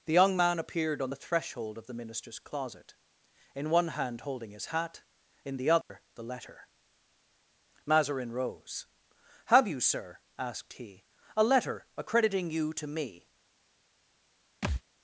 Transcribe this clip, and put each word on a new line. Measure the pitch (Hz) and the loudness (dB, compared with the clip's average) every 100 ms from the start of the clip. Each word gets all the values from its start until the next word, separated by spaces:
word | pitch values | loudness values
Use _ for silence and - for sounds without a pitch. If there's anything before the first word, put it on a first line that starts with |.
The | - | 4
young | 165 196 185 | 6 6 6
man | 175 170 | 2 2
appeared | 156 170 165 143 | -2 0 0 0
on | 131 | -2
the | |
threshold | 131 - 165 - 131 110 107 | -4 -2 -2 -2 -6 -6 -8
of | 107 | -10
the | |
minister's | 117 113 110 - - | -10 -8 -10 -12 -16
closet, | - 147 131 95 - - _ _ _ _ _ | -8 -6 -6 -10 -20 -20 _ _ _ _ _
in | 139 151 | -8 2
one | 165 170 | 2 2
hand | 135 127 120 | -2 -4 -4
holding | 147 131 107 | -6 -6 -8
his | 104 - | -10 -4
hat, | 160 170 - _ _ _ _ | -4 -4 -10 _ _ _ _
in | 139 135 | -8 0
the | 131 | 4
other | 165 - 98 _ | 4 2 -20 _
the | - | -12
letter. | 117 123 - - - _ _ _ _ _ _ _ _ _ _ _ - | -10 -10 -12 -18 -20 _ _ _ _ _ _ _ _ _ _ _ 4
Mazarin | 156 139 135 120 | 4 4 -2 -4
rose. | 120 127 85 - - - _ _ _ - - - | -2 -4 -6 -12 -12 -14 _ _ _ -20 -20 6
"Have | 247 214 | 6 6
you, | 135 | -2
sir," | - 127 92 87 _ - | 0 -2 -6 -16 _ -8
asked | 127 117 - | -6 -6 -14
he, | - 110 95 _ _ _ | -14 -14 -14 _ _ _
"a | - | 2
letter | 226 262 156 107 - - | 4 4 2 -8 -8 -10
accrediting | 143 233 220 190 175 | 0 2 4 0 -2
you | 160 156 | -2 -2
to | 156 147 | -4 -6
me?" | 156 131 85 _ _ _ _ _ _ _ _ _ _ _ _ _ _ - - _ _ | -4 -6 -10 _ _ _ _ _ _ _ _ _ _ _ _ _ _ -2 -2 _ _